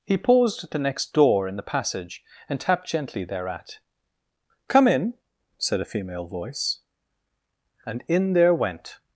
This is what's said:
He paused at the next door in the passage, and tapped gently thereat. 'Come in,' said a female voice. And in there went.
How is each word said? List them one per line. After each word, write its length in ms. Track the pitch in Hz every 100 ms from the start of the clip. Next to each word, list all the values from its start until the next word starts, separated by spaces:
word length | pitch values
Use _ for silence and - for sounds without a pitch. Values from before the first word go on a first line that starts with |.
He 140 | - 190
paused 460 | - 247 240 -
at 80 | 165
the 80 | 151
next 340 | 139 135 -
door 340 | 151 139 101 95
in 100 | 98
the 60 |
passage, 600 | - 139 - 98 90 - _ - -
and 100 | 143
tapped 280 | - 175 -
gently 360 | 160 143 -
thereat. 540 | 90 95 90 87 - - _ _ _ _ _ _ _ _ _
'Come 200 | 269 262
in,' 260 | 135 208 - _ _ _ _
said 200 | - 98
a 120 | -
female 340 | 107 95 87
voice. 540 | 87 92 107 139 - - _ _ _ _ _ _ _ _ _ _
And 180 | - 117 -
in 260 | 175 190
there 200 | 175 175
went. 460 | 165 104 - - - _